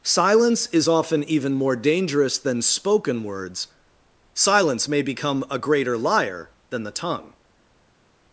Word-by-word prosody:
Silence 230 Hz, +3 st, +4 dB
is 165 Hz, -8 st, +1 dB
often 160 Hz, -2 st, +1 dB
even 145 Hz, -3 st, -1 dB
more 135 Hz, -1 st, 0 dB
dangerous 145 Hz, +1 st, +1 dB
than 130 Hz, -4 st, -3 dB
spoken 155 Hz, -, +1 dB
words. 95 Hz, -3 st, -8 dB, 0.7 s
Silence 195 Hz, -, +3 dB
may 145 Hz, -1 st, 0 dB
become 135 Hz, +1 st, -3 dB
a 135 Hz, -, -3 dB
greater 130 Hz, -3 st, 0 dB
liar -, -, -1 dB, 0.2 s
than -, -, -6 dB
the -, -, -10 dB
tongue. -, -, -7 dB
145 Hz, 130 wpm, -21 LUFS, 125-165 Hz, 0.7 s, Silence